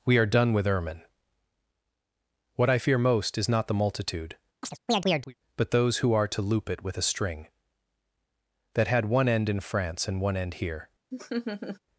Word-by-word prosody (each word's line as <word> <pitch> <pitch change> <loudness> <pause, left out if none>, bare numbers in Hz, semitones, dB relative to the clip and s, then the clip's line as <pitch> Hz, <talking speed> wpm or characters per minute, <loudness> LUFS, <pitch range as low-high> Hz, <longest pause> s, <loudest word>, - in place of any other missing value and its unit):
We 125 -1 +5
are 115 - +6
done 120 +2 +4
with 105 -1 +2
ermine. 85 -5 -2 1.5
What 125 +1 +3
I 130 -2 +5
fear 135 +2 +2
most 120 -5 +2
is 110 +2 0
not 110 -1 +1
the 110 - -1
multitude, 100 -5 -3 1.2
But 115 - -1
those 120 -1 +3
who 125 -3 +2
are 105 -1 +3
to 105 - -3
loop 105 +1 -1
it 90 -1 -5
with 95 -1 -7
a - - -4
string 85 -7 -1 1.3
That 110 - +2
had 120 -1 +2
one 125 +4 +3
end 110 -2 +2
in 100 -1 -1
France 90 0 -3
and 95 -2 -3
one 100 0 -1
end 90 -2 -5
here. 80 -3 -7
105 Hz, 165 wpm, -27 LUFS, 95-120 Hz, 1.5 s, are